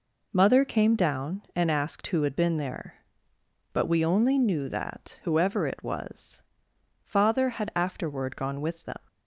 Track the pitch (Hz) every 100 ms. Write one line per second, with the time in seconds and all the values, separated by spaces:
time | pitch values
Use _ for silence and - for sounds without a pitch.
0 | _ _ _ 180 202 254 277 226 214 226
1 | 165 135 139 196 _ - 170 151 143 -
2 | - 165 147 143 170 160 139 - - -
3 | _ _ _ _ _ _ _ - - 165
4 | 160 196 247 277 233 160 139 101 - -
5 | - - - 156 190 208 147 - 120 80
6 | - - - - _ _ _ _ _ _
7 | _ 202 214 226 262 - 208 - 185 -
8 | 160 143 131 - 135 139 151 165 - -
9 | _ _